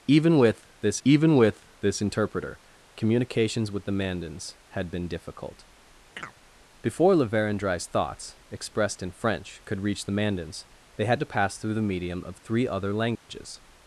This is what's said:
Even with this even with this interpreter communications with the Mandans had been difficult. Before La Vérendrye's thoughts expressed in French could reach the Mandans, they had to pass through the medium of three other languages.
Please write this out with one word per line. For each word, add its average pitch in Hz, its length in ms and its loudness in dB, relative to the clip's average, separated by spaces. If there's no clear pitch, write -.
Even 156 300 6
with 117 280 4
this 104 220 0
even 151 320 6
with 110 300 4
this 101 200 0
interpreter 95 580 -4
communications 113 760 0
with 98 140 -6
the 101 60 -4
Mandans 90 640 -4
had 92 220 -6
been 87 160 -6
difficult. - 580 -10
Before 165 320 2
La 147 120 4
Vérendrye's 104 600 -2
thoughts - 520 -6
expressed - 520 -4
in 92 100 -8
French - 540 -6
could 98 180 -6
reach 101 240 -4
the 101 60 -4
Mandans, 98 520 -4
they 117 80 -2
had 120 160 0
to - 60 -4
pass 98 320 -2
through 110 160 -4
the 110 80 0
medium 90 420 -4
of - 140 -14
three 117 280 -2
other 98 280 -4
languages. - 680 -6